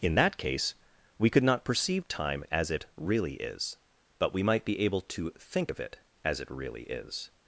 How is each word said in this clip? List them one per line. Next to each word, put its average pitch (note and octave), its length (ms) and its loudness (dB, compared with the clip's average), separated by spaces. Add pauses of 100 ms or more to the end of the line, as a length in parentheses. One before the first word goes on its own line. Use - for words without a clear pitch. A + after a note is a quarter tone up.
In E2 140 4
that D#3 220 4
case - 380 -2 (440)
we A2+ 100 6
could C3 140 6
not B2+ 200 4
perceive F#3 440 0
time C#2+ 440 -4
as D#2+ 200 2
it D#2 160 -2 (100)
really E2+ 360 0
is, - 440 -8 (400)
but - 160 0
we F#2+ 80 0
might A2 240 2
be G#2 140 -2
able G2 220 2
to - 360 -6
think - 340 -4
of - 120 -6
it - 160 -8 (280)
as D2+ 140 0
it C2 100 -10
really B1 340 -8
is. A#1 480 -8 (180)